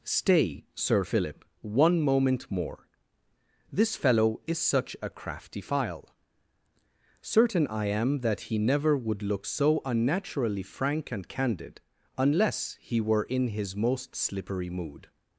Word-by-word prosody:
"Stay, - - +2
Sir - - +2
Philip; - - -2 0.2
one 155 +11 +4
moment 135 -3 +2
more. 90 -4 -4 0.9
This 220 +2 +2
fellow 110 -4 +3
is 165 0 -1
such 170 - +1
a - - -4
crafty - - -9
file. - - -3 1.1
Certain 220 -9 +4
I 110 -1 -3
am 115 +8 +1
that 115 -2 -2
he 110 - +1
never 145 +7 +3
would 110 -6 -3
look 100 -1 -2
so 155 +2 +2
unnaturally 125 - 0
frank 145 +8 -3
and 95 -3 -6
candid 130 -7 -3 0.4
unless 150 +11 +2
he 115 -2 -1
were 110 -1 +2
in 130 +2 0
his 105 -3 -4
most 125 +4 -1
slippery 95 -2 -2
mood. 90 -4 -8
120 Hz, 135 wpm, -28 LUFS, 105-145 Hz, 1.1 s, one